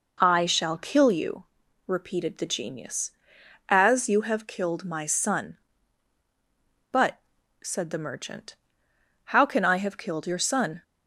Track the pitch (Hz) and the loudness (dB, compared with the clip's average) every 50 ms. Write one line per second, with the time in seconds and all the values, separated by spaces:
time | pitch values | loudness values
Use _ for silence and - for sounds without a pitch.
0 | _ _ _ - 190 180 175 175 170 175 - - 180 160 160 160 - - - 285 | _ _ _ 4 4 4 6 4 2 2 0 -2 -2 -2 -4 -6 -8 0 4 6
1 | 285 247 190 156 - - - - - _ _ _ _ _ _ _ _ - 185 180 | 6 6 4 2 -2 -4 -6 -10 -14 _ _ _ _ _ _ _ _ -4 -4 -4
2 | 180 - 185 175 170 156 - - 165 165 - - - 110 135 120 76 - - - | -4 -4 -6 -4 -4 -4 -6 -6 -6 -6 -4 -6 -6 -10 -10 -12 -12 -8 -6 -6
3 | - - _ _ _ _ - - - - - _ _ - 202 190 190 214 254 254 | -6 -8 _ _ _ _ -20 -20 -20 -20 -20 _ _ 2 4 6 6 6 4 2
4 | - - 202 208 214 220 220 220 220 - - - 185 170 170 165 185 180 160 156 | 2 2 0 0 2 0 -4 -4 -6 -12 -6 -4 -4 -4 -4 -6 -6 -8 -8 -6
5 | 151 151 - - - 220 190 156 104 78 82 _ _ _ _ _ _ _ _ _ | -4 -2 -2 -2 0 0 -2 -2 -4 -8 -16 _ _ _ _ _ _ _ _ _
6 | _ _ _ _ _ _ _ _ _ _ _ _ _ _ _ _ _ _ - 254 | _ _ _ _ _ _ _ _ _ _ _ _ _ _ _ _ _ _ 0 2
7 | 240 - - _ _ _ _ _ _ _ _ _ - - - 208 175 156 175 160 | 2 2 0 _ _ _ _ _ _ _ _ _ -10 -8 -6 -6 -4 -4 -6 -6
8 | 156 143 127 - - - - - _ - - _ _ _ _ _ _ _ _ _ | -6 -8 -8 -10 -12 -12 -14 -14 _ -18 -20 _ _ _ _ _ _ _ _ _
9 | _ _ _ _ _ - - 233 285 277 - 254 185 180 180 185 202 202 - - | _ _ _ _ _ 2 4 4 4 6 4 2 2 2 2 2 0 -4 -6 -6
10 | - 208 160 156 - 180 175 175 - - 269 269 220 156 160 170 _ _ _ _ | -8 -6 -6 -4 -4 -4 -4 -2 -2 0 0 0 0 -2 -4 -10 _ _ _ _
11 | _ | _